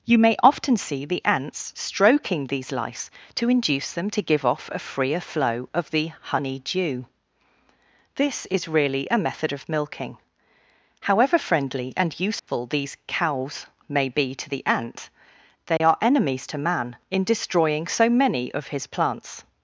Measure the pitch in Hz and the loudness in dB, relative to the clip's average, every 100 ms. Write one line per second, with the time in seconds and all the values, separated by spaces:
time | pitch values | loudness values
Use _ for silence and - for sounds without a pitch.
0 | - 233 226 - 262 - - 233 - 139 | 4 4 6 6 6 6 0 0 0 -6
1 | 143 180 - 147 147 - - - - - | -4 -2 0 0 -2 -10 -14 -10 -10 4
2 | 202 285 - 165 135 135 131 131 120 117 | 6 6 0 -4 -2 -4 -4 -6 -6 -8
3 | - - - - 233 254 220 139 - - | -14 -18 -12 -2 2 2 2 -2 -2 -6
4 | 196 180 - 151 127 143 - 170 - - | -4 -4 2 2 4 0 -4 -10 -6 -2
5 | 131 165 - 156 127 117 127 - 160 156 | 0 0 -2 0 0 0 -2 -4 -2 -2
6 | 160 - - 135 135 135 - 180 175 127 | -2 -8 -4 -2 -2 -6 -4 -2 -2 -4
7 | 123 _ _ _ _ _ _ _ _ _ | -8 _ _ _ _ _ _ _ _ _
8 | _ - 285 - - 185 - 156 143 135 | _ -2 -2 0 -2 -4 2 2 2 0
9 | 139 226 147 - 160 143 - 156 147 - | 0 0 0 -2 -4 -4 -4 -4 -4 -8
10 | 127 120 _ _ _ _ _ _ _ _ | -10 -10 _ _ _ _ _ _ _ _
11 | - 202 269 330 - 156 139 135 127 - | 0 4 4 2 2 0 0 -4 -4 -2
12 | 170 - 190 208 _ 123 123 147 139 - | -2 0 -4 -4 _ -4 -2 -4 -4 -10
13 | - - 165 135 135 - - _ - 143 | -8 -2 -2 -2 -6 -8 -16 _ -4 -2
14 | 135 147 135 131 - 139 - 220 117 - | 0 0 -2 -4 -8 -4 -2 -2 -4 -12
15 | - _ _ _ _ _ - 160 160 - | -18 _ _ _ _ _ -4 2 4 4
16 | 233 285 156 131 - 143 160 160 123 120 | 4 4 2 -2 -6 -4 -2 -2 -4 -10
17 | _ 180 190 220 - 180 156 151 170 - | _ -2 0 0 2 2 2 0 -4 2
18 | 233 240 269 135 127 - - 143 - - | 4 4 2 0 -4 -6 -4 -6 -6 -2
19 | 147 117 - - - _ | -2 -2 -10 -18 -20 _